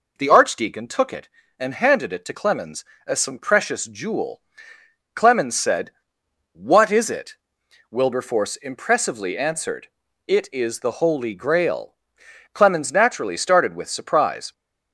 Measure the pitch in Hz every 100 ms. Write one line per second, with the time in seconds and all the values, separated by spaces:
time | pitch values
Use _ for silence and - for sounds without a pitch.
0 | _ _ 139 196 277 - 104 107 117 -
1 | 262 80 - _ _ _ 131 135 254 269
2 | - 90 - - 208 156 82 78 - _
3 | - 139 - 131 - 208 - 123 110 104
4 | 180 165 71 57 _ - - - _ _
5 | _ - 226 233 131 - 120 87 - _
6 | _ _ _ _ _ 82 101 190 214 214
7 | 214 87 - - _ _ _ _ _ 113
8 | 131 123 - 117 101 - 135 131 - 233
9 | - 120 92 87 147 160 - 65 - _
10 | _ _ - 202 202 135 117 113 123 -
11 | 165 151 120 92 120 170 165 71 - _
12 | _ _ - - _ - 202 170 131 160
13 | 240 - 110 85 - 180 120 85 82 -
14 | - 160 113 60 - _ _ _ _